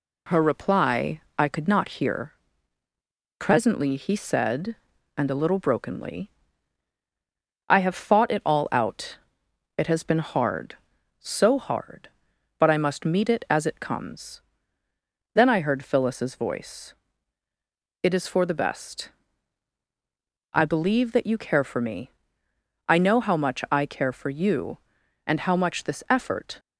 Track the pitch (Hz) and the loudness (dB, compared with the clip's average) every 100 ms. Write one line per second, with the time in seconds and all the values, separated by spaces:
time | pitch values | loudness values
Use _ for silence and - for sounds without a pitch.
0 | _ _ - 170 156 143 - 196 135 120 | _ _ 0 2 2 0 2 2 4 2
1 | 147 156 _ - 147 - 151 202 - - | -2 -6 _ 0 0 0 0 0 0 -4
2 | 131 - - _ _ _ _ _ _ _ | -4 -2 -8 _ _ _ _ _ _ _
3 | _ _ _ _ - 240 233 - 139 135 | _ _ _ _ 2 4 4 0 -2 -2
4 | - 202 - 131 113 127 214 226 _ _ | -2 -4 0 0 0 -2 -6 -12 _ _
5 | _ - 139 139 160 190 151 117 - 95 | _ -4 -2 0 0 0 0 0 -2 -8
6 | - - 202 _ _ _ _ _ _ _ | -10 -10 -12 _ _ _ _ _ _ _
7 | _ _ _ _ _ _ _ 190 185 - | _ _ _ _ _ _ _ 2 2 -4
8 | - 208 233 - - 151 - 123 107 - | 2 4 4 0 0 0 0 0 -2 -6
9 | - - _ _ _ _ _ - 156 165 | -16 -18 _ _ _ _ _ -6 -2 -2
10 | - 160 156 143 117 87 - - _ _ | 0 -2 0 -2 0 -2 -10 -20 _ _
11 | _ _ - - 208 269 - 113 - - | _ _ -10 2 4 4 -2 -6 -6 -20
12 | - _ _ _ _ _ 160 156 147 - | -20 _ _ _ _ _ 4 4 0 -2
13 | 160 185 214 233 - 156 156 - - 123 | -2 0 0 -2 0 0 0 -6 -8 -8
14 | - - - - _ _ _ _ _ _ | -8 -14 -18 -20 _ _ _ _ _ _
15 | _ _ _ - 254 214 147 135 - 139 | _ _ _ 4 4 4 0 -2 0 0
16 | 131 - 127 - 110 71 - - - _ | 0 -2 -8 -4 -6 -6 -10 -18 -18 _
17 | _ _ _ _ _ _ _ _ _ _ | _ _ _ _ _ _ _ _ _ _
18 | 175 185 - 190 180 156 92 - - - | 0 0 0 0 0 0 -4 -4 -14 -14
19 | - _ _ _ _ _ _ _ _ _ | -16 _ _ _ _ _ _ _ _ _
20 | _ _ _ _ _ 165 156 160 175 226 | _ _ _ _ _ 0 2 2 2 0
21 | 240 233 208 220 - 151 131 123 117 95 | 2 0 -2 -6 0 0 0 -4 -4 -6
22 | 127 _ _ _ _ _ _ _ - 170 | -12 _ _ _ _ _ _ _ 2 4
23 | 185 233 208 165 143 127 - 143 143 - | 4 2 2 0 0 -4 -2 0 -2 -2
24 | 131 - 139 143 202 143 87 - _ _ | -4 -2 -8 -2 0 0 -4 -12 _ _
25 | _ _ - 156 - 180 180 - - 147 | _ _ -4 -2 2 2 0 -2 -6 -8
26 | - 254 - 95 - - _ | 0 -2 0 -8 -8 -18 _